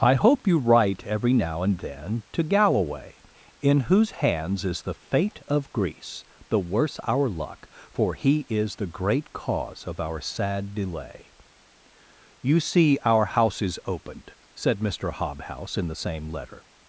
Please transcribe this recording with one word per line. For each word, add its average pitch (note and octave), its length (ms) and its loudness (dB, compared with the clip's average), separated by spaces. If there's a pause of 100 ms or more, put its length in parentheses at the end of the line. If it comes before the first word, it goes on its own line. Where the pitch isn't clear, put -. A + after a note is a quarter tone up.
I B2+ 120 6
hope G#3+ 320 4
you F3 100 4
write A#2 480 4
every G#2+ 260 0
now F2 300 2
and G2 160 2
then E2 460 -6 (100)
to - 80 0
Galloway, D3+ 800 0 (400)
in C#3+ 200 4
whose G3+ 280 4
hands F2+ 560 -2
is F2+ 160 -2
the F2 140 -4
fate - 520 -2
of C#3+ 260 -2
Greece, - 500 -4 (260)
the A2 100 2
worse G2 480 -2
our B2+ 220 0
luck, E2+ 400 -8 (220)
for F#2 240 0
he C#3+ 340 2
is G#2+ 280 -2
the G2 120 -4
great G#2 460 -2
cause - 500 -4
of - 160 -6
our D#2+ 220 -4
sad G2+ 520 -4
delay." F2 600 -8 (1080)
"You D3+ 200 4
see D#3 420 4
our A2+ 220 4
House A2+ 360 0
is F2+ 220 -2
opened," - 480 -8 (240)
said G#2+ 260 -2
Mister G2 300 -2
Hobhouse D2+ 680 -6
in F2 100 -2
the D#2+ 120 -6
same D#2 300 -6
letter. D2 340 -10 (240)